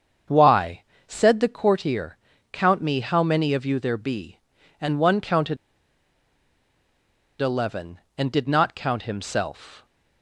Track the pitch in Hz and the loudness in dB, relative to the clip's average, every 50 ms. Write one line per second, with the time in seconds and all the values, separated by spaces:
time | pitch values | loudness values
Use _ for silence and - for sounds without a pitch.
0 | _ _ _ _ _ _ 143 151 151 143 123 101 87 85 87 - _ _ _ _ | _ _ _ _ _ _ 4 6 8 8 6 4 2 -4 -10 -16 _ _ _ _
1 | _ _ - - - 214 240 214 240 226 - - - 208 196 190 - 156 127 107 | _ _ -4 4 4 4 4 4 0 -4 -4 0 2 2 2 2 0 -4 -4 -4
2 | 82 78 - _ _ _ _ _ _ _ - - 190 185 190 - 160 151 143 131 | -6 -8 -14 _ _ _ _ _ _ _ -6 0 2 2 2 2 0 -2 -2 -2
3 | 117 - 175 170 165 160 156 156 160 147 139 135 123 139 139 131 123 127 117 110 | -2 0 0 0 2 2 0 0 0 0 -2 -2 -2 -2 -4 -2 -2 -4 -4 -4
4 | 107 135 123 107 82 85 - _ _ _ _ _ _ _ _ _ 156 147 147 143 | -4 -6 -6 -6 -8 -12 -20 _ _ _ _ _ _ _ _ _ -4 -4 0 2
5 | 156 175 196 208 - - 180 160 151 143 156 - _ _ _ _ _ _ _ _ | 2 2 2 2 -2 0 0 0 0 -2 -6 -8 _ _ _ _ _ _ _ _
6 | _ _ _ _ _ _ _ _ _ _ _ _ _ _ _ _ _ _ _ _ | _ _ _ _ _ _ _ _ _ _ _ _ _ _ _ _ _ _ _ _
7 | _ _ _ _ _ _ _ - 139 131 127 127 117 107 - 98 85 85 87 - | _ _ _ _ _ _ _ -4 -4 -2 -2 -2 -4 -4 -6 -8 -12 -12 -18 -20
8 | _ _ _ - 139 131 123 151 123 135 143 151 170 - _ - - 139 123 117 | _ _ _ -6 -6 -2 -2 -2 -2 0 0 0 0 0 _ -8 -4 -4 -4 -4
9 | - 120 104 101 92 - - 110 95 76 73 - - - - - _ _ _ _ | -6 -8 -8 -8 -8 -4 -4 -4 -4 -4 -10 -16 -20 -20 -20 -20 _ _ _ _
10 | _ _ _ _ | _ _ _ _